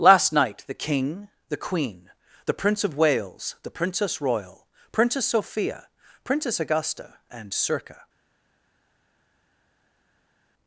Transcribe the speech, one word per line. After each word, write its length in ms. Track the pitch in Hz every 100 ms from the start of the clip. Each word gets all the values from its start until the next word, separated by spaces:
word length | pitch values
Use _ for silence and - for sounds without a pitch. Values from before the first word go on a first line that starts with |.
Last 320 | 165 190 -
night 300 | 151 123 -
the 80 | -
King, 540 | - - 143 131 180 202 _ _
the 140 | 147
Queen, 460 | - 180 131 90 90 - _ -
the 80 | -
Prince 320 | 160 202 208
of 100 | 202
Wales, 600 | 143 156 127 98 90 - -
the 80 | 120
Princess 500 | - 175 180 202 -
Royal, 440 | 139 113 92 92 _ _ _
Princess 320 | - 233 277
Sophia, 640 | - 226 - - 160 - - _ - -
Princess 340 | - 294 277 -
Augusta, 580 | 151 156 151 - - - _
and 240 | 120 107
circa. 500 | - - 143 - - - _ _ _ _ _ _ _ _ _ _ _ _ _ _ _ _ _ _ _ _ _ _ _ _ _